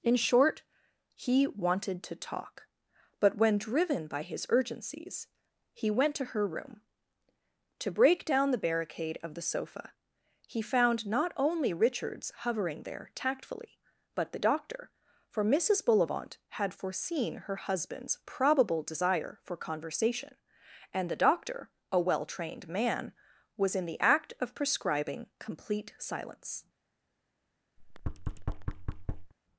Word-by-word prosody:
In 235 Hz, 0 st, +5 dB
short, 250 Hz, +5 st, +5 dB, 0.5 s
he 265 Hz, +2 st, +3 dB
wanted 185 Hz, -2 st, -1 dB
to -, -, -7 dB
talk. -, -, -9 dB, 0.5 s
But 200 Hz, 0 st, +5 dB
when 220 Hz, -1 st, +5 dB
driven 220 Hz, -, 0 dB
by 145 Hz, 0 st, -4 dB
his -, -, -5 dB
urgencies 245 Hz, -, -1 dB, 0.5 s
he 215 Hz, -, 0 dB
went 285 Hz, +7 st, +3 dB
to 270 Hz, -2 st, -4 dB
her 210 Hz, -2 st, +2 dB
room 215 Hz, -, -9 dB, 1.0 s
to -, -, -3 dB
break 360 Hz, -7 st, +6 dB
down 275 Hz, -1 st, +3 dB
the 245 Hz, -5 st, 0 dB
barricade 165 Hz, -1 st, -2 dB
of 165 Hz, -2 st, -8 dB
the 170 Hz, -, -7 dB
sofa, 170 Hz, -, -4 dB, 0.5 s
he 230 Hz, -, -3 dB
found 235 Hz, -1 st, +3 dB
not 290 Hz, -, +1 dB
only 300 Hz, -, +2 dB
Richards 230 Hz, +8 st, 0 dB
hovering 210 Hz, -10 st, -2 dB
there -, -, -9 dB
tactfully, 345 Hz, -, -5 dB, 0.4 s
but -, -, -1 dB
the -, -, -6 dB
doctor; -, -, 0 dB, 0.4 s
for 210 Hz, -, -1 dB
Missus 345 Hz, -, +4 dB
Bullivant 460 Hz, -3 st, +2 dB, 0.2 s
had 200 Hz, -3 st, 0 dB
foreseen 220 Hz, -, -3 dB
her 195 Hz, -, -2 dB
husband's 195 Hz, -, -2 dB
probable 260 Hz, -, +4 dB
desire 180 Hz, +5 st, -1 dB
for 175 Hz, -, -7 dB
conversation, 165 Hz, +11 st, -2 dB, 0.6 s
and 185 Hz, -2 st, -1 dB
the -, -, -3 dB
doctor, -, -, +3 dB, 0.2 s
a 185 Hz, -, +5 dB
well 180 Hz, +1 st, +2 dB
trained 170 Hz, -1 st, -7 dB
man, 215 Hz, +8 st, -1 dB, 0.5 s
was 195 Hz, -2 st, +2 dB
in 185 Hz, -2 st, 0 dB
the 165 Hz, -1 st, -6 dB
act 310 Hz, +10 st, +5 dB
of -, -, -3 dB
prescribing 280 Hz, -, 0 dB
complete 210 Hz, +5 st, -6 dB
silence. -, -, -6 dB
225 Hz, 125 wpm, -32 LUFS, 185-275 Hz, 1.0 s, break